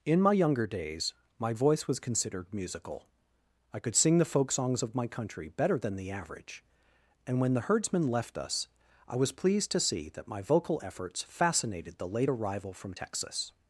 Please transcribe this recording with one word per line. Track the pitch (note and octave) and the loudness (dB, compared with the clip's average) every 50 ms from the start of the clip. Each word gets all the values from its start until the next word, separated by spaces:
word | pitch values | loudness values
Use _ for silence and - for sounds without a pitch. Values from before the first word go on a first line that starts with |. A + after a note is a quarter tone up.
| _ | _
In | D3+ D#3 F3+ | 4 4 6
my | G3 G3 G#3 | 6 6 6
younger | G3 F3 D3+ D3 A#2+ A2+ | 6 4 4 4 2 0
days | G2 A2 F#2 D#2+ D#2 D#2 E2 - - - _ _ _ _ | -2 -2 -6 -6 -6 -6 -6 -6 -8 -8 _ _ _ _
my | _ A#2 A#2 A#2 | _ -2 -2 0
voice | A2 C3 D3 D3+ D#3 - | 4 4 4 4 4 0
was | - C3+ - | -2 -4 -2
considered | - C3 A2+ - - A2+ - F#2 F#2 F#2 A2 | -2 -4 -2 -2 -2 -4 -6 -8 -8 -8 -6
musical; | G#2 F#2 F2 - D#2+ _ E2+ D2+ - - _ _ _ _ _ _ _ _ _ _ _ _ _ | -6 -6 -6 -8 -10 _ -10 -12 -12 -12 _ _ _ _ _ _ _ _ _ _ _ _ _
I | - A2 | -10 -6
could | - B2 - | -4 0 2
sing | - - D#3+ E3 | 4 6 8 8
the | E3+ E3 - | 6 6 4
folk | - C#3+ C3+ C3+ | 4 2 2 4
songs | - - B2+ B2+ B2+ A#2 | 0 0 2 0 0 0
of | C#3 A2+ A2 | -2 -2 -2
my | C3 A#2+ | -4 -4
country | A#2 - - A2+ G2 - F#2+ D#2 D#2 | -4 -4 -6 -6 -6 -8 -10 -12 -10
better | - - C#3+ F#3 F#3 | -2 -2 0 0 0
than | B2 A#2+ G#2+ G2 | 0 -2 -4 -4
the | F#2+ F#2+ F#2+ | -4 -6 -6
average, | G2 G2 F2 D#2+ - - - - - - _ _ _ _ _ _ _ _ _ _ _ _ _ | -6 -8 -8 -10 -14 -14 -14 -16 -18 -18 _ _ _ _ _ _ _ _ _ _ _ _ _
and | - B2 B2+ | -2 0 2
when | C3 B2+ B2+ | 2 2 2
the | B2 A2 | 0 2
herdsmen | - G#3 A3+ G#3 - - F3+ D#3+ | 2 2 2 2 0 0 2 2
left | B2+ A#2 A#2+ A2+ - _ | 2 0 0 -2 -4 _
us, | D#2+ C2+ C2+ - - - _ _ _ _ _ _ _ _ | -8 -6 -4 -6 -6 -6 _ _ _ _ _ _ _ _
I | - - | -6 0
was | B2 C3+ C3 | 0 0 0
pleased | - - - F#3 G3 G#3 G3 - - | 0 0 2 2 2 2 0 0 0
to | F3+ | 0
see | - - A2+ F2 D2+ D#2 | 0 0 0 -2 -6 -8
that | - - - | -12 -12 -10
my | - G#2+ G2+ | -8 -8 -8
vocal | G2 - D3 E3+ E3+ - E3 - | 0 4 4 4 4 2 -4 -4
efforts | - F#2+ - - F#2 F2+ - - | -4 -10 -8 -8 -10 -8 -6 -8
fascinated | - - - - F3 E3+ D#3+ - - A#2 G2 E2+ D#2 F2 F2 - | -10 -10 0 2 2 2 2 2 0 -2 -6 -6 -8 -10 -10 -8
the | F#2 F2+ | -8 -4
late | G2+ A#2 C3 C#3+ | 0 0 2 2
arrival | C3+ A2+ A2 G2 G2 G2+ - G2 | 0 0 -2 -2 -2 -4 -6 -8
from | F#2 - - G2+ | -12 -10 -10 -10
Texas. | F#2 - - - - - - - - - - - _ _ _ | -8 -10 -10 -8 -6 -8 -8 -6 -8 -8 -8 -8 _ _ _